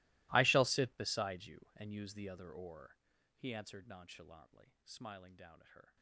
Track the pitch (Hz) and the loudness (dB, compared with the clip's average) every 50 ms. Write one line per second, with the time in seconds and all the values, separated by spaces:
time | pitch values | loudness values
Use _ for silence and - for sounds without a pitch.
0 | _ _ _ _ _ _ - 123 131 - - 139 127 - - - 135 120 _ - | _ _ _ _ _ _ 6 8 8 10 8 8 8 8 6 2 2 0 _ -6
1 | 107 - - 113 104 98 95 90 98 82 76 - - _ _ - 107 104 104 104 | -4 -2 0 0 0 0 -2 -6 -10 -14 -16 -18 -20 _ _ -12 -8 -6 -6 -6
2 | 104 98 101 104 101 95 92 90 92 85 67 85 92 87 80 76 65 - - _ | -6 -6 -8 -8 -8 -8 -8 -10 -12 -12 -10 -10 -10 -10 -10 -12 -16 -18 -20 _
3 | _ _ _ _ _ _ _ _ - 131 117 110 104 - - 101 92 120 98 90 | _ _ _ _ _ _ _ _ -6 -6 -6 -6 -6 -8 -12 -14 -12 -12 -14 -14
4 | 87 - - - 82 80 82 80 65 53 _ 50 50 _ _ _ _ - - - | -12 -14 -14 -16 -14 -16 -16 -18 -18 _ _ -20 -20 _ _ _ _ -18 -14 -10
5 | 127 107 101 95 90 92 92 87 90 85 80 71 - - - - - _ _ _ | -10 -10 -10 -10 -12 -16 -16 -16 -18 -18 -18 -20 -20 -20 -20 -20 -20 _ _ _